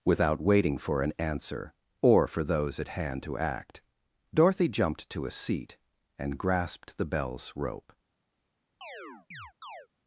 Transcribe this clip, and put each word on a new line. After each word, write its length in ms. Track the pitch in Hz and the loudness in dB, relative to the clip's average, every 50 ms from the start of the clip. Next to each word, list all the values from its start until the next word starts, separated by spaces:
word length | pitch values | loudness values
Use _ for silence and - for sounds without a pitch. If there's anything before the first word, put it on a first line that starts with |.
| _ | _
Without 380 | - 87 80 87 78 78 71 | 4 4 4 4 2 2 2
waiting 360 | 78 95 101 104 85 78 71 | 4 6 6 6 6 2 0
for 240 | 69 - - 76 69 | -2 -2 -2 0 0
an 120 | 69 76 - - | 0 0 -2 -2
answer, 540 | 82 80 76 73 - - - 55 50 - _ _ _ _ _ _ | -2 -2 -2 -4 -6 -6 -8 -8 -8 -10 _ _ _ _ _ _
or 260 | - 127 110 92 73 | 6 8 8 8 6
for 160 | 67 - 82 78 | 4 0 -4 0
those 360 | 73 87 76 76 71 67 - | 0 0 0 0 -2 -4 -6
at 100 | 73 - | -8 -6
hand 320 | - 92 82 71 65 69 - | -4 -4 -4 -4 -4 -6 -6
to 140 | - 67 | -6 -4
act, 440 | 53 80 78 65 50 - - - - _ _ _ _ _ _ _ _ _ _ - | -2 -2 -2 -4 -6 -10 -16 -20 -20 _ _ _ _ _ _ _ _ _ _ 4
Dorothy 340 | 156 160 185 185 - 180 | 4 6 6 6 2 -2
jumped 420 | 139 104 - 98 82 78 - - _ | 0 2 2 2 2 0 -4 -8 _
to 140 | - 82 67 | -8 -6 -6
a 60 | 64 | -6
seat 460 | - - - - 104 71 57 - - _ _ _ _ _ _ _ _ | -6 -6 -4 -2 -2 -4 -4 -10 -18 _ _ _ _ _ _ _ _
and 200 | - 69 71 69 | -6 -4 -4 -4
grasped 600 | 65 - 92 92 90 87 82 - - - - - | -2 0 2 2 2 0 -2 -6 -12 -12 -18 -6
the 80 | - - | -6 -4
bells 480 | 76 85 78 69 64 62 62 - - - | -2 0 -2 -2 -2 -6 -8 -12 -12 -6
rope. 380 | 71 71 62 52 50 _ - _ _ _ _ _ _ _ _ _ _ _ _ _ _ _ _ _ _ - 659 539 - - - - 784 _ _ - - - 906 _ _ - 880 855 - 539 _ _ _ _ | -4 -4 -4 -4 -8 _ -18 _ _ _ _ _ _ _ _ _ _ _ _ _ _ _ _ _ _ -16 -16 -14 -14 -14 -14 -16 -18 _ _ -16 -16 -16 -16 _ _ -18 -16 -16 -16 -18 _ _ _ _